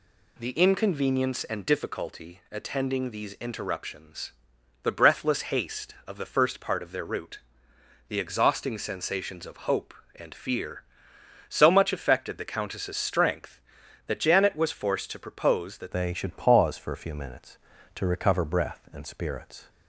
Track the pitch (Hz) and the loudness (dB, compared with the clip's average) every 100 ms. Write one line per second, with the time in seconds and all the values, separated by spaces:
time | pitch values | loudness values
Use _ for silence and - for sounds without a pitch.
0 | _ _ _ _ 120 131 185 190 214 147 | _ _ _ _ -8 2 4 4 2 2
1 | 135 131 131 123 - 107 95 147 - - | 2 2 0 -2 -4 -6 0 0 0 -6
2 | 85 - 82 87 _ 107 - 139 135 131 | -6 -8 -14 -16 _ -10 -4 -2 -2 -2
3 | 127 107 104 - 120 113 98 85 - 78 | -4 -6 -8 -8 -8 -6 -4 -4 -6 -12
4 | 78 - - _ _ _ _ _ 127 - | -16 -12 -12 _ _ _ _ _ -4 6
5 | 127 156 151 143 - 135 82 - - - | 6 6 0 0 0 -2 -2 -8 -8 -14
6 | - 101 95 - 127 - - 92 87 92 | -14 -8 -2 2 2 0 -2 -2 -2 -8
7 | 87 104 85 - _ _ _ _ _ _ | -4 -6 -6 -18 _ _ _ _ _ _
8 | _ 101 85 107 123 - 135 110 - 92 | _ -4 -2 4 4 4 -4 -4 -6 -6
9 | - 98 - 90 87 - - 127 - - | -4 -4 -6 -10 -12 -8 -2 -2 -2 -20
10 | _ - 82 - 131 120 78 76 _ _ | _ -16 -14 -10 -4 -4 -4 -10 _ _
11 | - - - - - - 156 190 196 175 | -20 -20 -20 -20 -6 6 8 8 4 0
12 | - 131 - 87 90 110 104 - - - | 2 0 0 -8 -6 -4 -4 -6 -6 -4
13 | - 175 160 78 - - _ - - - | -2 2 2 0 -14 -20 _ -20 -20 -20
14 | - 107 151 180 202 151 160 - 104 98 | -6 0 4 6 4 2 -2 0 0 0
15 | - - 110 - 147 104 87 - 92 92 | -2 -8 -12 0 2 2 -2 -10 -6 -2
16 | 90 87 90 - - 120 80 - - 71 | -2 -2 -6 0 6 6 6 -2 -8 -6
17 | 82 73 67 64 - - _ - - - | -6 -6 -8 -12 -18 -20 _ -20 -20 -4
18 | 92 90 101 90 78 87 78 - - 73 | 0 2 2 2 2 0 0 -6 -16 -14
19 | 73 - 80 65 - - - _ | -14 -6 -6 -6 -10 -20 -20 _